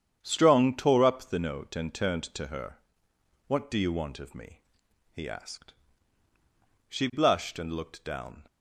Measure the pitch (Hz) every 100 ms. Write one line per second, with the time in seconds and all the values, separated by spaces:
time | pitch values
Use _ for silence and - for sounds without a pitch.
0 | _ _ - - 160 131 131 127 147 127
1 | 131 127 - 87 82 71 78 85 82 -
2 | 98 85 - - 69 69 62 - _ _
3 | _ _ _ _ _ 139 139 113 90 85
4 | 76 69 69 62 55 - _ _ _ _
5 | _ - 73 50 - - - _ _ _
6 | _ _ _ _ _ _ _ _ _ -
7 | 131 131 151 87 - - 82 82 80 -
8 | - 71 60 62 - _